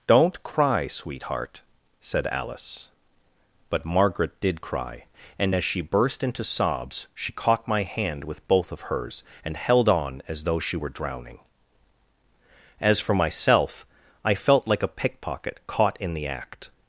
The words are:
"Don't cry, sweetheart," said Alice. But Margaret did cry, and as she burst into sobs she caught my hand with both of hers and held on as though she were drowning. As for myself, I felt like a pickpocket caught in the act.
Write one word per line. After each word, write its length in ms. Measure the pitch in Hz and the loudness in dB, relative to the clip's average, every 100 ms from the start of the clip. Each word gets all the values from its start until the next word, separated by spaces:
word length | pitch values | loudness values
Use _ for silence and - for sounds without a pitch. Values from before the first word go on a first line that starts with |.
| - | 6
"Don't 340 | 117 170 - | 6 6 0
cry, 440 | - - 143 107 69 | -6 0 2 2 -2
sweetheart," 720 | - 82 67 - 64 58 - _ _ _ _ | -6 -8 -10 -6 -6 -6 -12 _ _ _ _
said 280 | - 92 - | -2 -2 0
Alice. 640 | - - - - - - _ _ _ _ _ _ _ _ | -4 -6 -10 -10 -12 -16 _ _ _ _ _ _ _ _
But 160 | 78 | -4
Margaret 540 | 80 87 98 87 80 _ | 2 4 4 2 -4 _
did 180 | 98 80 | -2 -2
cry, 460 | - 69 62 58 - _ - - | -6 -6 -6 -12 -18 _ -20 -2
and 160 | 98 | 0
as 100 | 95 | 2
she 180 | - 92 | 0 -4
burst 420 | 78 98 131 - | 0 2 2 0
into 200 | 127 123 | -4 -4
sobs 640 | 113 - 90 67 64 - - | -6 0 0 0 -6 -10 -10
she 200 | - - | -10 -10
caught 340 | - - 113 - | -2 2 2 2
my 160 | 107 | -2
hand 420 | 92 - 98 73 | -2 -4 -4 -4
with 220 | 76 76 - | -8 -10 4
both 240 | 95 87 | 4 4
of 100 | 78 | -10
hers 420 | - 69 60 - - - | -4 -4 -4 -10 -14 -12
and 140 | 80 80 | -8 -6
held 320 | - 123 107 | 4 6 6
on 340 | 90 69 65 - | 4 0 -8 -8
as 140 | 78 | -4
though 160 | 78 82 | -2 -2
she 180 | - | -2
were 140 | 85 73 | -4 -6
drowning. 500 | - 71 65 60 - _ _ _ _ _ _ _ _ _ _ _ _ _ _ | -6 -6 -6 -12 -20 _ _ _ _ _ _ _ _ _ _ _ _ _ _
As 200 | 107 107 | 2 2
for 160 | - | 2
myself, 720 | 98 80 - - 113 71 - - _ _ _ | 2 2 0 4 4 2 -6 -20 _ _ _
I 120 | 110 | -2
felt 320 | 101 - 139 - | 0 4 4 4
like 160 | 104 | 0
a 40 | 98 | 0
pickpocket 720 | - 131 - - 67 - - - | -2 -6 -4 -10 -8 -10 -12 -8
caught 300 | - 104 - | 0 0 0
in 140 | 92 | -6
the 140 | 80 71 | -4 -6
act. 420 | 65 - - - _ | -8 -10 -16 -20 _